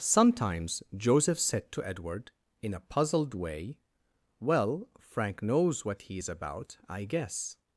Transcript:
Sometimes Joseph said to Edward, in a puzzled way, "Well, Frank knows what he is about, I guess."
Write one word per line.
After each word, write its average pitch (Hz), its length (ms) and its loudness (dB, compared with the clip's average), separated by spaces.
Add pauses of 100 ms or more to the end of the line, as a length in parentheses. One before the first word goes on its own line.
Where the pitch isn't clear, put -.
Sometimes 110 760 4 (160)
Joseph 139 420 4
said - 340 -2
to - 100 -4
Edward, 90 480 -8 (300)
in 104 100 -4
a 90 80 -8
puzzled 151 540 0
way, 87 420 -6 (640)
"Well, 139 480 0 (100)
Frank - 440 -4
knows 147 420 2
what 101 240 -6
he 95 100 -6
is 90 120 -6
about, 82 500 -8 (100)
I 98 160 -6
guess." 120 540 -6 (180)